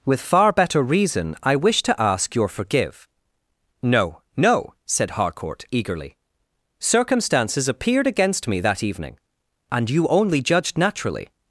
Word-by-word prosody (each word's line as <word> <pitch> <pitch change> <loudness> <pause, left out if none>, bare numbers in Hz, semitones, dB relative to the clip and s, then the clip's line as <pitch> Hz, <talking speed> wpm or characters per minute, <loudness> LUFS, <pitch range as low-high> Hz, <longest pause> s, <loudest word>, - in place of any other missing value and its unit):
With 135 -1 0
far 205 +4 +5
better 180 -6 +2
reason 135 - 0
I 135 +1 +3
wish 215 +10 +3
to - - 0
ask 95 -3 0
your - - +1
forgive" - - -4 0.8
"No, 110 -11 +1
no," - - +2
said - - 0
Harcourt, - - -5
eagerly; 95 - -5 0.6
"circumstances 225 - +1
appeared 250 - 0
against 195 - 0
me 95 -5 -2
that 105 +2 -1
evening, 85 - -7 0.5
and 120 -2 -1
you 160 +4 +2
only 175 -4 +2
judged 170 +8 +1
naturally. 190 +5 -2
135 Hz, 135 wpm, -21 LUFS, -, 0.8 s, far